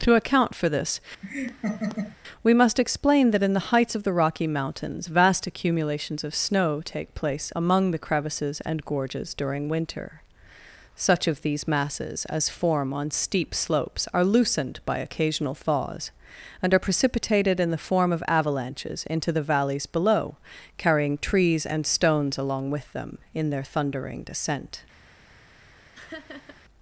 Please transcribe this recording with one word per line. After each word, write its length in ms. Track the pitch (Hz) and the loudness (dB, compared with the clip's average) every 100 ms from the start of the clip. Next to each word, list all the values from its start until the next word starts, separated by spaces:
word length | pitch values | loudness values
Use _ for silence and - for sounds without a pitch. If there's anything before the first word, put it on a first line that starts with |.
To 140 | - | 6
account 400 | 233 - 269 240 | 4 4 2 2
for 120 | - 170 | 0 -2
this, 320 | 147 165 - - - 196 277 247 - 214 - 208 220 202 - - - | 0 -4 -8 -12 -16 -12 -8 -8 -6 -6 -4 -6 -4 -8 -12 -20 0
we 120 | 226 | 4
must 260 | 233 240 - | 6 6 4
explain 520 | 247 - 285 285 247 | 0 0 4 6 6
that 120 | 208 | 4
in 100 | 196 | 2
the 180 | 196 - | 0 2
heights 260 | 240 240 208 | 2 2 0
of 80 | |
the 80 | 202 | 0
Rocky 340 | 175 160 - 160 | 2 2 2 -2
Mountains 640 | 147 139 - - - - | 0 -4 -6 -8 -8 0
vast 400 | 165 185 180 - | 6 6 4 -4
accumulations 760 | - 175 170 151 147 - 147 | -4 0 2 0 -2 -4 -6
of 120 | 147 - | -6 -4
snow 460 | - 196 170 147 | 0 2 2 0
take 320 | - 151 156 - | -4 -10 -10 -4
place 360 | 151 139 - - | -4 -2 -6 -2
among 360 | 170 190 190 | 2 4 2
the 60 | 160 | -2
crevices 600 | - 151 151 - 143 147 - | 0 -2 0 -4 -4 -4 -4
and 180 | 160 | -6
gorges 500 | - 147 135 131 - | -2 -4 -4 -6 -8
during 360 | - 139 139 147 | -6 -4 -4 -2
winter. 500 | 160 165 - - 156 _ _ - - - - - - | -2 -2 -8 -12 -16 _ _ -20 -20 -20 -20 -20 -4
Such 280 | - 175 - | 2 2 2
of 160 | 147 | -2
these 240 | 156 147 - | -2 -4 0
masses 600 | 147 147 - - - - | -2 -2 -6 -8 -8 -6
as 220 | 156 - | -4 -4
form 420 | - 175 151 135 | -2 0 0 -2
on 180 | 143 147 | -4 -4
steep 440 | - - 185 - | -4 -2 -2 -2
slopes 520 | - - 151 - - - | -6 0 0 0 -6 -2
are 140 | 180 185 | 2 4
loosened 540 | 226 226 - 127 - | 4 2 0 -4 -6
by 140 | - 131 | -6 -4
occasional 560 | - - 156 151 143 | -6 -2 -2 0 -4
thaws, 580 | 143 - 143 - - - - - - - - | -4 -2 0 -2 -8 -12 -16 -20 -20 -20 -4
and 120 | 180 | 2
are 60 | 185 | 4
precipitated 800 | - 180 254 240 - 208 196 180 | 4 2 2 2 2 2 4 2
in 120 | 170 | 0
the 80 | 160 | -2
form 340 | - 185 180 | 0 2 2
of 120 | 165 - | 0 2
avalanches 760 | 160 151 139 123 131 - - - | 2 2 -2 -4 -8 -8 -8 -4
into 220 | 160 - | -2 0
the 120 | 156 | -2
valleys 420 | 147 147 139 143 - | 0 0 0 -2 -2
below, 500 | 170 196 196 - - - - - - | 0 2 2 0 -10 -20 -20 -20 -2
carrying 400 | 175 156 143 143 | 2 4 2 -2
trees 480 | - 196 175 160 | 0 4 4 2
and 220 | - 156 151 | 0 -4 -2
stones 500 | - 165 151 143 131 | 2 4 4 0 -2
along 340 | 135 135 135 | -4 -4 -4
with 220 | 147 - | -6 -6
them 260 | - 113 - - | -10 -10 -14 -10
in 140 | 160 156 | -4 -2
their 160 | 139 | -2
thundering 640 | 135 160 143 139 131 123 | -4 -2 -2 -4 -8 -10
descent. 580 | 117 - - 139 - - - - - - - - - - - - - - - 320 - 285 - - - _ | -10 -8 -4 -6 -8 -16 -20 -20 -20 -20 -20 -20 -20 -20 -20 -20 -20 -20 -16 -16 -14 -18 -18 -20 -20 _